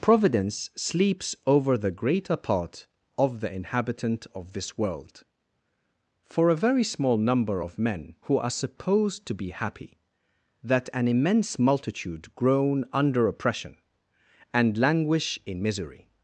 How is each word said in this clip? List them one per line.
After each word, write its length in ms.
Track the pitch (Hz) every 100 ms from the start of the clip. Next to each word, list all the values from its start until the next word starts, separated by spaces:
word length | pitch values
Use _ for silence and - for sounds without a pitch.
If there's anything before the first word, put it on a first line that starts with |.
Providence 680 | - 226 202 113 98 - -
sleeps 600 | - - 165 202 190 - -
over 320 | - 143 135 123
the 140 | 101
greater 440 | 87 117 180 190
part 520 | 160 - 95 85 - - _ _ -
of 200 | 135 117
the 140 | 104
inhabitant 720 | 95 87 123 120 117 117 113 -
of 200 | - 90
this 220 | 98 -
world. 480 | - 104 78 73 - _ _ _ _ _ _ _ _ _ _
For 240 | _ - 170
a 60 |
very 280 | 160 220 262
small 340 | 226 - 135 113
number 440 | 110 127 107 95
of 180 | 85 -
men 380 | 117 92 80 -
who 160 | - 135
are 120 | 120
supposed 760 | - 135 _ - 208 208 -
to 80 | -
be 160 | 98 95
happy, 500 | - 104 - - _ _ _ _ _ _ _
that 280 | 117 127 -
an 140 | 127 120
immense 500 | 120 151 226 196 -
multitude 680 | 123 139 - - 90 82 -
groan 500 | - 127 135 139 139 -
under 340 | 135 143 123 110
oppression, 500 | - 123 - 76 - _ _ _ _ _ _ _
and 240 | 120 117 107
languish 600 | 131 165 151 160 - - -
in 180 | 90
misery! 460 | 107 98 76 - _ _